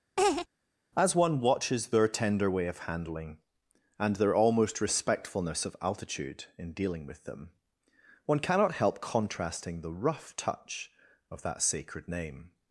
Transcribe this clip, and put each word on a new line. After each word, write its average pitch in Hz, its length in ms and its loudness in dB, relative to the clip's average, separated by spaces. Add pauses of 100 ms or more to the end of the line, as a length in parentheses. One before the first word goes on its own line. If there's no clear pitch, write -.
(960)
As 180 200 4
one 165 240 4
watches 123 480 2
their 110 200 6
tender 104 420 2
way 92 180 0
of 87 120 -6
handling, 80 600 -8 (580)
and 104 180 2
their 101 200 4
almost 113 440 4
respectfulness - 840 -2
of 92 160 -8
altitude 92 640 -6 (100)
in 85 160 -10
dealing 87 340 -4
with 69 180 -16
them, - 280 -14 (760)
one 151 140 0
cannot 185 340 2
help - 280 0
contrasting 85 800 -4
the 82 100 -6
rough 127 440 -6
touch - 560 -8 (400)
of - 100 -14
that - 200 -6
Sacred - 480 -6
Name. 82 440 -8 (180)